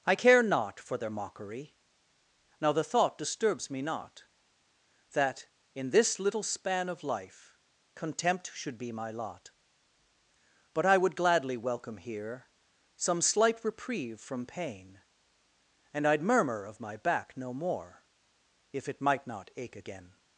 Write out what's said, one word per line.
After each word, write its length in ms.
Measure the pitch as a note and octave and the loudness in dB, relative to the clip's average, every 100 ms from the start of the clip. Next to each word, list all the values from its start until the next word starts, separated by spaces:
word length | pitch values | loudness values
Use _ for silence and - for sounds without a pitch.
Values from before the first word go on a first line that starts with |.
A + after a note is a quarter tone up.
I 100 | - | 2
care 300 | G3 B3 B3 | 6 8 8
not 360 | A3+ D3 G2+ - | 8 2 0 -8
for 180 | - B2 | -8 -4
their 140 | A2 | -4
mockery 640 | G#2+ G2+ - G2+ A#2 D3+ _ _ _ _ _ _ _ _ _ | -4 -8 -10 -12 -12 -12 _ _ _ _ _ _ _ _ _
now 120 | D3+ | 0
the 100 | D3+ | 2
thought 340 | D3+ B3 G3+ - | 2 2 2 0
disturbs 540 | D3+ - A3 D3+ - | -8 0 0 0 -6
me 100 | C3+ | -6
not, 440 | D3 C3 - - _ _ _ _ _ _ _ _ _ | -4 -6 -8 -20 _ _ _ _ _ _ _ _ _
That, 340 | D3+ C#3 B2 - _ _ C3+ | 0 0 0 -18 _ _ -8
in 140 | C3 | 4
this 280 | F3+ A#3 - | 4 4 0
little 240 | G3 G#3+ | -2 -2
span 460 | - - F#3+ F#3 F3+ | -6 -6 -2 -2 -2
of 160 | D#3 | -6
life, 520 | C#3+ A2 F#2+ - - _ _ _ _ | -4 -4 -6 -20 -20 _ _ _ _
contempt 560 | - D#3+ - E3+ F#3 - | -8 -8 -2 0 -2 -6
should 240 | - D3+ A2+ | -10 -10 -8
be 140 | A#2+ | -8
my 220 | A2+ A2+ | -8 -8
lot; 380 | A2 G#2+ F2+ - _ _ _ _ _ _ _ _ _ _ _ _ | -6 -8 -10 -20 _ _ _ _ _ _ _ _ _ _ _ _
But 120 | D#3+ | 0
I 120 | F3+ G3 | 6 6
would 180 | F#3 | 4
gladly 420 | D3+ F3 E3+ C3+ B2 | 2 4 4 2 -4
welcome 420 | B2 A#2+ - G#2 | -4 -4 -6 -12
here 500 | A#2 G#2+ G#2+ B2+ _ _ _ _ _ - | -10 -8 -8 -10 _ _ _ _ _ -6
some 240 | - E3+ | -2 0
slight 420 | - G#3 A3+ A3+ | 0 4 2 2
reprieve 560 | A3+ - - A3+ A#2+ A2 | -6 -6 -6 -6 -6 -10
from 260 | - B2+ | -8 -8
pain, 580 | B2 - D#3+ G2 F#2+ G2 _ _ _ _ _ _ _ _ _ | -6 -8 -8 -8 -18 -20 _ _ _ _ _ _ _ _ _
And 120 | D3 | 0
I'd 160 | D3 D3+ | 2 2
murmur 440 | F3+ B3 D3+ A2 | 4 2 2 -2
of 160 | G2+ A2 | -8 -10
my 160 | A2 G#2+ | -10 -4
back 400 | E3+ D3 F#2+ - | -2 -2 -4 -10
no 160 | B2+ | -8
more, 500 | B2+ F3+ A#2 F2 - _ _ _ _ _ _ _ | -6 -4 -4 -6 -20 _ _ _ _ _ _ _
if 160 | C3+ C#3 | -8 -8
it 120 | - | -2
might 240 | C#3 C3+ | 0 0
not 260 | - G#2 F#2 | -4 -14 -14
ache 220 | - A#2+ G#2+ | -12 -12 -12
again. 420 | F#2+ F#2+ F2+ F#2 _ | -14 -14 -18 _ _